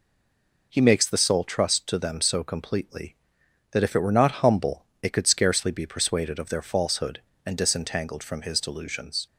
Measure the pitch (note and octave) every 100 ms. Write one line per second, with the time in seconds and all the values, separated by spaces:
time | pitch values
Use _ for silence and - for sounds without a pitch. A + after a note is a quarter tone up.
0 | _ _ _ _ _ _ _ C3+ B2+ G#2
1 | - G2 - F#2+ F2 - G2 - - F#2
2 | E2+ E2 - F2+ D#2 F2 - G2+ - E2+
3 | D2+ _ _ _ _ _ _ G#2+ G2 -
4 | F#2+ G#2+ C#3 - B2+ G#2 D2 C#2 _ _
5 | - - - - F#2+ - F#2 E2+ D#2+ -
6 | - E2+ D#2+ D2+ D#2 E2+ - G2 E2+ -
7 | C#2 C2+ _ _ - F2 F2+ E2+ D#2+ F2
8 | D#2+ D#2 - D#2 E2 D#2+ - D2+ D#2 -
9 | - - -